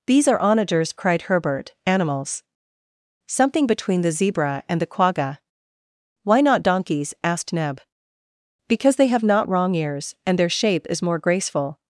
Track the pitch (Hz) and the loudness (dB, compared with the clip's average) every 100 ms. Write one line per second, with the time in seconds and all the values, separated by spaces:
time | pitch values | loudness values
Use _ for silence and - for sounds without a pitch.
0 | - 269 294 214 202 220 202 165 160 - | 4 4 4 2 2 2 2 0 -2 -2
1 | 190 170 - 185 156 139 - _ - 190 | -2 -2 0 0 0 -4 -8 _ -2 0
2 | 160 139 139 - _ _ _ _ _ _ | 0 -4 -6 -10 _ _ _ _ _ _
3 | _ _ - - 269 320 262 220 - 180 | _ _ -8 0 0 2 0 0 0 0
4 | 170 160 190 185 143 139 - 165 165 - | 0 0 -2 0 -2 -4 -4 -4 -4 0
5 | 185 175 135 139 _ _ _ _ _ _ | 0 0 -6 -8 _ _ _ _ _ _
6 | _ _ 202 233 285 226 190 185 180 147 | _ _ 2 4 4 2 2 0 -2 -4
7 | 143 - 170 170 - 170 151 135 _ _ | -4 -4 -4 -4 -4 -4 -4 -8 _ _
8 | _ _ _ _ _ _ _ 226 269 269 | _ _ _ _ _ _ _ 2 2 4
9 | 269 240 220 208 - 185 180 175 151 143 | 2 2 2 2 2 0 0 -2 -2 -6
10 | - - - 180 170 - 220 170 - 160 | -10 -8 -2 0 0 0 0 0 -4 -4
11 | 175 165 180 180 - 151 139 143 _ _ | -2 -2 0 0 -2 -4 -6 -10 _ _